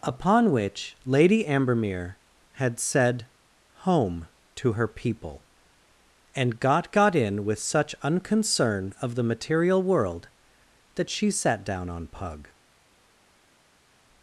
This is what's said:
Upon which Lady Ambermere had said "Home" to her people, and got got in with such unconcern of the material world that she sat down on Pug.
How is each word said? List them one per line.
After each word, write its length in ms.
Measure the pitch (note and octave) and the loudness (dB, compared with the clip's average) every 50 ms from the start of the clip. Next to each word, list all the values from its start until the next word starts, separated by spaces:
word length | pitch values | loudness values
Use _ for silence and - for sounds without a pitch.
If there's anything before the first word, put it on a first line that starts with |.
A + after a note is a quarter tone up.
| - | -4
Upon 480 | D3+ B2 - - F3+ G#3 A#3+ A#3+ G#3+ | -4 -6 -2 2 4 4 4 4 4
which 460 | C#3+ A#2 G2+ G2 - - - - - _ - | 4 2 2 0 -4 -8 -12 -14 -16 _ -4
Lady 400 | B2+ C3 C#3 E3 F3+ G#3+ A3+ G#3+ | 2 4 6 6 6 6 4 2
Ambermere 720 | D3+ C#3+ C#3 C3+ B2 B2 A#2 A2 G2+ F#2 F2+ F2 F2+ F#2+ _ _ _ _ _ _ _ _ | 0 0 0 2 2 2 0 0 -2 -2 -4 -6 -10 -12 _ _ _ _ _ _ _ _
had 260 | - C3 B2 A#2+ - | -2 -2 -2 -2 -2
said 480 | - - - D3 B2 B2 B2 B2 A#2 - _ _ _ _ _ _ _ _ _ - - | -6 0 2 2 4 2 2 -2 -8 -14 _ _ _ _ _ _ _ _ _ -6 0
"Home" 400 | F#3+ F3+ D#3 A#2 F#2 F2 E2+ D#2+ - _ _ _ _ _ | 2 2 2 2 0 -2 -6 -10 -12 _ _ _ _ _
to 180 | - - B2 G#2 | -2 -2 0 0
her 140 | A2 A#2 | 0 -2
people, 580 | G#2 - - - B2 G#2+ - - D#2+ C#2+ - _ _ _ _ _ _ _ _ _ _ _ _ _ _ _ _ _ _ _ | -2 -4 -4 -4 -4 -4 -4 -8 -14 -14 -14 _ _ _ _ _ _ _ _ _ _ _ _ _ _ _ _ _ _ _
and 260 | C#3 B2+ B2 A2+ A2+ | -2 -2 -2 -2 0
got 320 | - C3 C#3+ E3+ E3 - | 0 2 2 0 -2 0
got 220 | - G#3 G3+ G#3 F3 | 2 4 4 4 4
in 320 | D3+ A2+ G2+ G2+ G#2 G2+ | 2 0 0 -2 -2 -2
with 140 | G#2 G#2+ G2+ | -4 -4 -4
such 340 | - - - D#3 D3 - - - | -4 -2 0 0 0 0 -6 -8
unconcern 920 | - C#3+ E3 F#3 - - G#3+ A3 G#3 - - - D3 A2+ G#2 G2 F#2 G2 - - | -4 -2 -2 -2 0 0 0 0 0 0 0 2 2 0 0 -2 -4 -8 -8 -8
of 140 | - B2 A#2+ | -8 -6 -2
the 100 | B2+ A#2+ | -2 -2
material 600 | A2+ A2+ - - - D#3 D#3+ E3+ F3+ F#3 F#3+ F#3 | -2 -2 -4 -2 -2 0 0 2 2 2 2 2
world 460 | F#3 F#3+ D3+ G#2+ F2+ E2+ E2+ - - _ _ _ _ _ _ _ _ _ _ _ _ _ | 2 2 2 0 -2 -4 -8 -14 -18 _ _ _ _ _ _ _ _ _ _ _ _ _
that 160 | - - - | -6 -4 -4
she 180 | - - G#3+ G#3 | -2 -2 -2 0
sat 340 | - - - D#3 A#2 G2+ G2 | 0 0 0 0 -2 -2 -4
down 240 | G#2 G2 F#2 F2+ | -6 -6 -6 -6
on 200 | F2+ F2 E2+ E2 | -8 -8 -8 -10
Pug. 420 | D#2 - - G2 F2 D#2 D2+ C#2+ - _ _ _ _ _ _ _ _ _ _ _ _ _ _ _ _ _ _ _ _ _ _ _ _ _ _ _ _ _ _ _ _ _ _ | -12 -12 -12 -10 -10 -10 -14 -16 -20 _ _ _ _ _ _ _ _ _ _ _ _ _ _ _ _ _ _ _ _ _ _ _ _ _ _ _ _ _ _ _ _ _ _